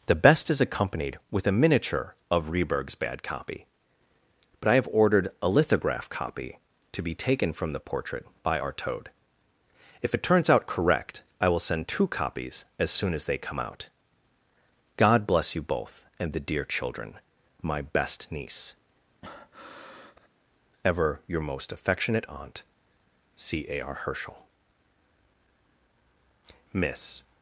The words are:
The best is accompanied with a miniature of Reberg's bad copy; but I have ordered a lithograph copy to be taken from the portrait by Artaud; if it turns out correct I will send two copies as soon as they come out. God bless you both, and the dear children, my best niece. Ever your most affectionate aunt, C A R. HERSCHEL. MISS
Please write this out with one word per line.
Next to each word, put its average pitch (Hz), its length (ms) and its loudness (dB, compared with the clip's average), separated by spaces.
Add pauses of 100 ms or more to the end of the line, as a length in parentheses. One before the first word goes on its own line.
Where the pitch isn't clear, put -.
The 85 80 6
best 135 340 6
is 139 120 2
accompanied 85 580 -2 (100)
with 98 160 -2
a 101 60 4
miniature 117 640 2 (140)
of 82 200 2
Reberg's 73 460 0
bad 62 260 -6
copy; - 460 -10 (920)
but 107 120 2
I 120 40 6
have 127 160 2
ordered 104 380 6 (140)
a 90 60 2
lithograph 95 600 2
copy - 480 -8 (340)
to - 120 -6
be 82 100 -4
taken - 400 0
from 80 200 -4
the 67 60 -6
portrait - 460 -6 (160)
by 80 180 0
Artaud; - 500 -6 (920)
if - 140 -2
it - 80 -6
turns 170 300 4
out 123 160 4
correct - 560 0 (180)
I 92 80 4
will 85 100 4
send 80 280 -2
two - 180 0
copies 64 600 -6 (120)
as - 140 2
soon 90 240 0
as 73 100 -6
they 69 140 -2
come - 180 -8
out. 57 320 -8 (1080)
God 110 280 6
bless 85 300 2
you 78 80 -4
both, - 400 -6 (160)
and 82 120 -2
the 76 80 -4
dear 71 240 -4
children, 58 520 -8 (480)
my 76 180 -2
best - 500 -4
niece. - 440 -8 (2000)
Ever 85 440 0
your 82 120 -2
most 69 300 -8
affectionate - 560 -2
aunt, 69 380 -14 (720)
C - 320 -4
A 71 100 -4
R. 67 160 -8
HERSCHEL. - 500 -8 (2250)
MISS - 500 -4 (180)